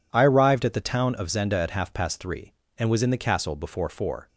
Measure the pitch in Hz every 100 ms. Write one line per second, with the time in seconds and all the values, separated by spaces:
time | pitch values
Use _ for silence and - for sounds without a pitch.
0 | _ 117 139 135 135 135 120 113 - 123
1 | 127 123 87 110 101 95 85 98 90 -
2 | 85 - 90 80 - _ _ - 117 113
3 | 123 127 - 92 87 76 82 - 82 -
4 | 95 60 -